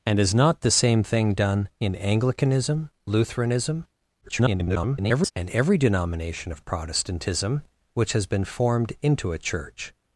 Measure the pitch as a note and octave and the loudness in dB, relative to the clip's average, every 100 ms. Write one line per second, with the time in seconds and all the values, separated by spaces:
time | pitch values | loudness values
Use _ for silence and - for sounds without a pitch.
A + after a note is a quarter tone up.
0 | - G#2 G2+ A2 D3+ E3 A#2+ - B2 A2+ | 2 2 4 4 4 2 2 2 4 2
1 | G#2 A#2 G#2+ G2+ G2+ G2 G2+ _ G#2 F2+ | 2 0 2 2 0 0 -2 _ -4 -2
2 | G2+ G#2+ B2+ - C#3 C3 B2+ D3+ D#3 _ | 0 0 0 0 0 0 0 -4 -6 _
3 | - G#2+ A#2 - A#2+ B2 C3+ D#3+ - _ | -2 0 0 -2 -2 0 -2 -6 -8 _
4 | _ _ - - A#2+ F#2+ E2+ F2+ A2+ C#3 | _ _ -10 0 2 2 0 0 0 0
5 | G2+ B2 - - F2+ A2+ D3 G3 B2+ F#2+ | 0 2 0 -2 -2 0 2 2 4 2
6 | F2 E2 E2 E2 - D#2+ - F2 D#2+ D#2 | 0 -4 -6 -6 -8 -10 -6 -6 -4 -4
7 | - F2 - F2 G2 D3 - _ _ - | -4 -4 -4 -2 -2 -2 -6 _ _ -2
8 | A2 A2 F#2+ G2+ G2 - A#2+ A#2+ A2+ - | 0 0 0 -2 -2 0 0 2 -2 0
9 | D3 D3 F#2 D#2+ - F2 - - - _ | 0 2 0 -4 -4 -6 -8 -14 -16 _
10 | _ | _